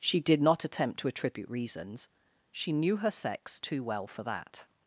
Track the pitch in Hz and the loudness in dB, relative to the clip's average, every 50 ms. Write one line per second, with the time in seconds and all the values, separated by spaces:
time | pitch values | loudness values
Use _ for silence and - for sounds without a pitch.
0 | - - - 175 147 - 160 147 147 156 165 - - 151 - - 147 123 - - | 2 2 2 4 6 6 6 8 8 6 6 4 2 -2 0 0 0 0 0 -2
1 | - 135 - - - 127 _ - 98 - 120 123 120 113 - 156 - 196 208 - | -4 -4 -2 0 -4 -2 _ -4 -8 -6 -4 -4 -4 -4 -4 -6 -8 -8 -6 -6
2 | - - _ _ _ _ _ _ _ _ - - - 180 151 151 160 180 214 202 | -8 -8 _ _ _ _ _ _ _ _ -10 -6 -4 -2 0 2 2 2 0 0
3 | 208 214 - - - 120 101 - _ - - - - - 160 135 123 113 107 104 | 0 -2 0 0 -2 -2 -4 -6 _ -6 -4 -4 -4 -4 -4 -4 -2 -2 -4 -4
4 | 95 101 - - 104 117 107 95 - - - - - _ _ _ _ | -4 -8 -10 -8 -6 -6 -6 -6 -8 -10 -14 -16 -16 _ _ _ _